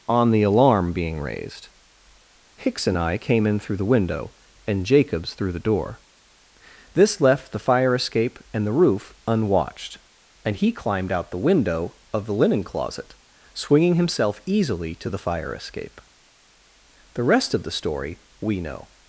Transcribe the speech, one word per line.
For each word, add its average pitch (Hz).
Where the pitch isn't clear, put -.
"On 120
the 110
alarm 104
being 80
raised. 52
Hicks -
and 92
I 85
came 113
in 104
through 101
the 95
window, 87
and 98
Jacobs 127
through 95
the 87
door. 98
This 190
left 131
the 113
fire 127
escape 123
and 107
the 107
roof 139
unwatched, 101
and 107
he 214
climbed 95
out 87
the 92
window 92
of 104
the 104
linen 127
closet, -
swinging 165
himself 165
easily 104
to -
the 104
fire 80
escape. -
"The 120
rest 214
of 107
the -
story 73
we 104
know. 76